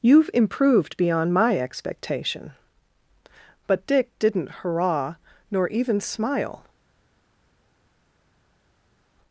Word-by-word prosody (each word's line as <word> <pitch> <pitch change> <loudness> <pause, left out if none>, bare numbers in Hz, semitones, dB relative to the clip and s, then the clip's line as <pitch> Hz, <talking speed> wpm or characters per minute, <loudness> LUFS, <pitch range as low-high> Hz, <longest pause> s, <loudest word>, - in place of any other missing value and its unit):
You've 295 +6 +7
improved 240 - +3
beyond 170 -1 +1
my 215 +3 +3
expectation." 125 0 -6 1.1
But 190 -1 +1
Dick 275 -3 +1
didn't 200 -10 0
"hurrah," 165 -4 -1 0.3
nor 185 -3 0
even 225 -1 0
smile. 225 +7 -4
195 Hz, 75 wpm, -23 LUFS, 170-240 Hz, 1.1 s, You've